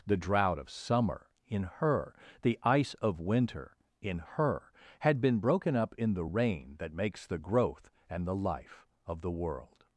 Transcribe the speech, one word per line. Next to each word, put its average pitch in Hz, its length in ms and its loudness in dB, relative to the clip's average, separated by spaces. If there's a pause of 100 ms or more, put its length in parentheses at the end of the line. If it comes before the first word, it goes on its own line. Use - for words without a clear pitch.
The 101 120 4
drought 90 420 2
of 69 100 -12
summer - 580 0 (200)
in 101 160 -2
her, 117 520 -2 (260)
the 117 220 2
ice 135 320 4
of 101 240 0
winter 98 560 0 (260)
in 92 180 -4
her 120 520 -2 (300)
had 147 200 2
been 123 180 4
broken 143 360 2
up 113 220 0
in 113 160 2
the 90 120 0
rain 80 560 -2
that 80 140 -6
makes 92 340 -4
the 90 100 -4
growth 92 540 -2 (200)
and 87 160 -4
the 92 100 -2
life 92 500 -6 (200)
of 82 160 -8
the 90 100 -4
world. 82 540 -8 (100)